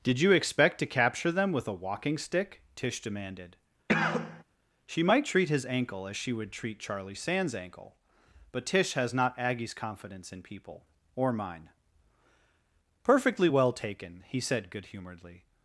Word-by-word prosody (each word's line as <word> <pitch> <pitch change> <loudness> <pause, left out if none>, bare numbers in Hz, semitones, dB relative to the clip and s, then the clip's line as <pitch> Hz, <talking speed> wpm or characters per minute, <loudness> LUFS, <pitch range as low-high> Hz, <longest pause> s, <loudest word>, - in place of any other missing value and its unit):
"Did 125 0 +2
you 190 +5 +6
expect 160 -2 +5
to 150 - -1
capture 125 +7 +2
them 195 +2 +2
with 125 -8 -2
a 110 - -3
walking 100 - -4
stick?" 180 +6 -3
Tish 125 -2 -4
demanded. 95 -4 -10 1.3
She 165 - -2
might 220 - +6
treat 185 -10 +3
his 145 -4 0
ankle 125 -7 -3
as 100 +1 -7
she 125 - -3
would 110 -3 -7
treat 110 -2 -8
Charlie 100 0 -8
Sands' 170 - -1
ankle, 90 -1 -13 0.6
but 125 - -6
Tish 190 0 +3
has 125 -3 -1
not 125 -1 +1
Aggie's 125 -2 -2
confidence 100 -4 -11
in 95 -1 -13
people, 95 +1 -17 0.3
or 130 0 +1
mine. 85 -8 -7 1.3
"Perfectly 250 -8 +5
well 135 -6 +5
taken," 100 -6 -10
he 130 - -4
said 120 -7 -2
good 105 -3 -10
humoredly 90 -3 -17
120 Hz, 155 wpm, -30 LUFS, 95-150 Hz, 1.3 s, you